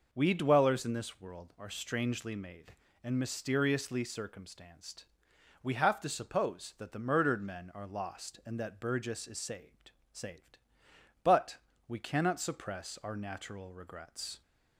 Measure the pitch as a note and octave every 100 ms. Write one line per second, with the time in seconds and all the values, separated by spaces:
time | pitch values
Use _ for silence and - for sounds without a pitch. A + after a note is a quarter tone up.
0 | _ B2 D#3 F3+ C#3+ D3 C3+ B2+ A#2 A#2
1 | A2 - F#2+ F2 E2+ - G2+ - - A#2+
2 | A#2+ A#2 A2+ G#2+ F#2 E2+ D#2 - _ _
3 | A#2+ B2+ B2+ - - C3+ C#3 C#3 - B2+
4 | A#2 - G#2 G2+ F#2 - F2+ E2 - -
5 | - _ _ _ - - B2+ B2 E3+ G#3
6 | D3+ - A#2+ F#3 D#3 F2+ - - G#2 G#2+
7 | A#2+ D3+ D3+ A2+ G2 F2+ F2+ G2+ G2 G2+
8 | F#2 - - - - A2+ A2 G#2 A#2 B2+
9 | A#2 A2 - G#2+ - G2+ D#2 _ - _
10 | _ - - E2 _ - _ _ _ -
11 | - _ F3 F3 - - _ _ - A#2
12 | - D3 F3 E3 - D#3 - F#2+ - -
13 | G#2+ G#2 G2+ F#2+ - G2+ F#2 F2+ F2 E2+
14 | E2 - - - _ _ _